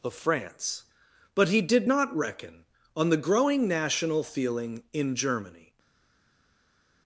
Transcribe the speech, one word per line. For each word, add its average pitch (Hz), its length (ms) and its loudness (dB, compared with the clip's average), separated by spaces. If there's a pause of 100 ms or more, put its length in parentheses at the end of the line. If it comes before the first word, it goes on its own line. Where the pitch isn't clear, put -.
of 123 100 -6
France. - 680 -4 (520)
But 190 140 6
he 214 120 4
did 214 280 4
not 262 280 2
reckon 95 500 -6 (300)
on 160 140 2
the 160 80 4
growing 240 500 2
national 156 560 0
feeling 120 600 -4 (100)
in 139 220 -2
Germany. 104 580 -4 (1300)